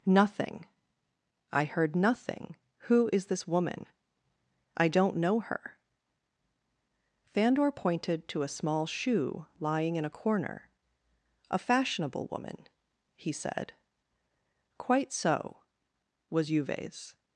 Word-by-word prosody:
nothing! 200 Hz, +1 st, +4 dB, 0.9 s
I 140 Hz, +1 st, +3 dB
heard 160 Hz, +1 st, 0 dB
nothing. 230 Hz, -1 st, 0 dB, 0.3 s
Who 235 Hz, -1 st, +6 dB
is 200 Hz, -1 st, +2 dB
this 190 Hz, -2 st, -3 dB
woman? 175 Hz, 0 st, 0 dB, 0.9 s
I 165 Hz, -, +5 dB
don't 185 Hz, +3 st, +4 dB
know 185 Hz, +7 st, +3 dB
her!" -, -, -8 dB, 1.5 s
Fandor 260 Hz, +7 st, +4 dB
pointed 170 Hz, -, -2 dB
to 150 Hz, -, -2 dB
a 140 Hz, -, -3 dB
small 155 Hz, +2 st, -1 dB
shoe 195 Hz, -3 st, -1 dB
lying 160 Hz, +2 st, 0 dB
in 155 Hz, -, -1 dB
a 150 Hz, -, -4 dB
corner. 215 Hz, -4 st, -2 dB, 0.8 s
"A 185 Hz, -, +1 dB
fashionable 255 Hz, +5 st, +1 dB
woman," -, -, -10 dB, 0.5 s
he -, -, -4 dB
said. -, -, -6 dB, 1.0 s
"Quite 260 Hz, +2 st, +2 dB
so," -, -, -1 dB, 0.7 s
was 160 Hz, -1 st, +1 dB
Juve's 155 Hz, -3 st, -3 dB
180 Hz, 105 wpm, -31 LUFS, 160-220 Hz, 1.5 s, Who